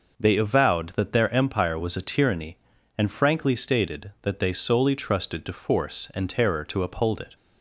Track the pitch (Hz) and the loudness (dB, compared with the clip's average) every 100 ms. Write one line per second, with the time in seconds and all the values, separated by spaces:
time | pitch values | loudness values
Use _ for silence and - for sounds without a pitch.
0 | _ _ 107 101 107 135 131 85 82 - | _ _ 2 2 4 4 4 2 -2 -4
1 | 98 117 110 123 135 110 87 80 87 95 | 0 2 2 2 0 0 0 0 -4 -4
2 | - - 135 87 80 - _ _ _ - | -4 0 2 0 -6 -14 _ _ _ -2
3 | 104 - 143 156 139 120 - 123 87 78 | -2 2 0 2 0 -2 0 0 0 -4
4 | 104 - 104 98 92 87 - 120 135 139 | -12 -6 -6 0 -2 0 0 2 2 0
5 | - 98 - 82 - - - 107 73 - | -2 -2 -2 -6 -8 -10 -2 0 0 -6
6 | - - 95 - 113 80 78 101 90 - | -6 -4 -2 0 0 0 -4 -4 -4 -2
7 | 113 104 - - _ _ | -2 -2 -8 -18 _ _